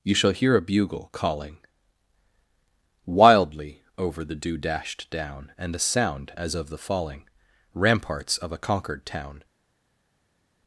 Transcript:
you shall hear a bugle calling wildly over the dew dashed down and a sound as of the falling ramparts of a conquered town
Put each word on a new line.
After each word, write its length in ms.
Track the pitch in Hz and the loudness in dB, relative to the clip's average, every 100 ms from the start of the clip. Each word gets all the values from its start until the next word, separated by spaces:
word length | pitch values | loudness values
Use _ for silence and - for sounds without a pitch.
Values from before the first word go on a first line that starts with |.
you 100 | 98 | 0
shall 160 | 101 101 | 2 2
hear 240 | 95 131 | 2 2
a 60 | 117 | 2
bugle 480 | 85 101 98 - - | 2 0 0 -4 -12
calling 460 | - 85 76 73 78 _ _ _ _ _ _ _ _ _ _ _ _ _ _ | -4 -4 -2 -8 -16 _ _ _ _ _ _ _ _ _ _ _ _ _ _
wildly 800 | - 90 113 107 82 76 73 - _ - | -4 8 10 10 4 -4 -14 -16 _ -6
over 260 | 92 80 | -6 -4
the 100 | 78 | -8
dew 220 | 78 85 82 | -6 -4 -4
dashed 520 | 82 78 - - - | -4 -4 -6 -14 -10
down 420 | 82 76 69 73 - | -8 -8 -12 -16 -10
and 180 | 90 | -8
a 40 | 85 | -2
sound 520 | - 123 107 71 69 | 0 2 0 -2 -12
as 200 | - 85 | -8 -6
of 140 | 85 76 | -6 -8
the 80 | 78 | -12
falling 460 | - 95 80 73 _ _ _ _ _ | -4 -4 -2 -10 _ _ _ _ _
ramparts 640 | 87 104 113 - 73 - - | 2 4 4 0 -8 -4 -6
of 140 | 85 | -6
a 60 | 80 | -8
conquered 480 | - 101 - 71 | -2 -2 -2 -10
town 340 | - - 71 71 _ _ _ _ _ _ _ _ _ _ _ _ | -8 -10 -10 -16 _ _ _ _ _ _ _ _ _ _ _ _